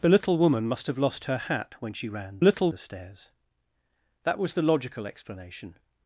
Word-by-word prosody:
The 170 - +5
little 185 -2 +5
woman 140 -10 +4
must 125 +1 -4
have 145 -3 -3
lost 140 -1 -1
her 130 - -1
hat - - -5
when 115 -3 -8
she 115 - -6
ran 100 -2 -11
little 190 -3 +5
the - - -8
stairs. 95 0 -14 0.9
That - - -1
was 185 -3 -2
the 175 - 0
logical 130 -8 0
explanation. 95 -3 -14
125 Hz, 190 wpm, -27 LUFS, 105-165 Hz, 0.9 s, The